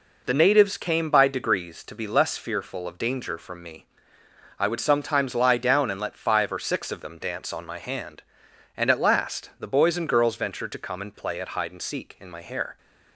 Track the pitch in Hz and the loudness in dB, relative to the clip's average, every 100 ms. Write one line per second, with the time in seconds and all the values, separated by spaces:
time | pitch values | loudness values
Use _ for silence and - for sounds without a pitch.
0 | _ _ - 135 180 208 202 - - 160 | _ _ -2 4 6 8 6 2 -2 0
1 | 160 139 139 135 117 101 87 82 - 110 | 4 6 6 2 0 0 0 -14 -14 -8
2 | 107 123 156 - - 104 - 92 90 87 | 0 2 2 -2 -4 -4 -4 -6 -6 -4
3 | 117 131 104 82 - 90 85 80 _ _ | -4 -2 -6 -8 -8 -12 -12 -16 _ _
4 | _ _ _ - - - 101 117 - 147 | _ _ _ -20 -20 -2 0 2 2 2
5 | 139 147 135 123 127 123 120 139 123 98 | 2 0 0 2 4 4 4 2 2 -2
6 | 104 - - 107 101 95 - 175 - 95 | -4 -4 2 2 2 -2 -4 -4 -4 -8
7 | 80 82 92 87 - 85 85 85 101 131 | -8 -8 -6 -6 -6 -8 -8 -10 -8 -8
8 | 80 85 _ _ _ _ _ - 120 127 | -8 -14 _ _ _ _ _ -4 0 4
9 | 175 220 - - - _ 104 135 165 165 | 4 2 -2 -10 -12 _ 0 4 4 2
10 | 160 120 120 107 104 - 113 - - 92 | 2 4 2 0 -6 -6 -8 -8 -8 -6
11 | 101 - 92 87 90 92 87 90 - 139 | -8 -6 -4 -4 -4 -4 -6 -6 -8 -8
12 | - - 95 85 92 127 82 - _ _ | -10 -16 -14 -12 -8 -6 -6 -10 _ _
13 | _ | _